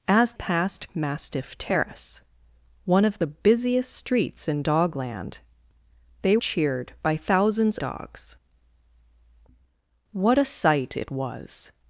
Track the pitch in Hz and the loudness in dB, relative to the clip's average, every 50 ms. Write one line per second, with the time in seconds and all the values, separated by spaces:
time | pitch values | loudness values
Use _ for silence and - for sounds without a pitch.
0 | _ - 196 220 240 233 - - - - 175 165 180 196 - - - - _ 165 | _ 4 4 4 4 2 0 -8 -4 -2 0 0 0 -2 -4 -6 -10 -8 _ -4
1 | 151 143 143 156 - - - 135 131 - - _ - - 190 160 - - - - | -2 -2 -4 -6 -8 -6 -6 -6 -6 -6 -12 _ -4 0 0 0 0 -2 -6 -12
2 | - - - - _ _ _ _ _ _ _ _ _ _ _ _ _ 185 180 190 | -12 -12 -12 -14 _ _ _ _ _ _ _ _ _ _ _ _ _ 2 4 4
3 | 202 214 202 - 170 147 151 _ _ 202 233 233 247 247 247 254 254 - - - | 4 2 2 0 -4 -4 -4 _ _ 4 4 4 2 0 0 0 0 -2 -8 -8
4 | - - 247 247 160 - - - - - 147 147 139 156 151 160 175 175 151 143 | -2 0 2 2 2 0 -4 -6 -4 -2 -2 0 0 2 2 2 2 0 -2 -4
5 | 127 123 113 98 87 - - - - _ _ _ _ _ _ _ _ _ _ _ | -6 -6 -6 -8 -10 -10 -12 -16 -20 _ _ _ _ _ _ _ _ _ _ _
6 | _ _ - _ - 190 202 233 - - - 180 156 143 131 123 123 - - - | _ _ -20 _ 0 2 2 2 2 -2 0 0 0 0 0 -2 -6 -10 -14 -4
7 | - 156 156 160 - - 196 185 202 214 208 220 220 214 208 - - - - - | -2 -2 -2 0 0 2 2 4 4 2 2 2 2 0 0 -2 -4 -6 -6 -8
8 | - - - - - - - _ _ _ _ _ _ _ _ _ _ _ _ _ | -12 -14 -14 -14 -14 -16 -16 _ _ _ _ _ _ _ _ _ _ _ _ _
9 | _ _ _ _ _ _ _ _ _ - - _ _ _ _ _ _ _ _ _ | _ _ _ _ _ _ _ _ _ -20 -20 _ _ _ _ _ _ _ _ _
10 | _ _ - 196 185 220 254 285 277 - - - - 160 151 143 127 - - - | _ _ -6 0 2 4 4 4 2 0 -4 0 2 2 2 2 0 -4 -6 -8
11 | - - - 131 131 123 113 - - - - - - - _ _ _ | -6 -6 -6 -6 -6 -6 -8 -12 -14 -12 -12 -12 -12 -14 _ _ _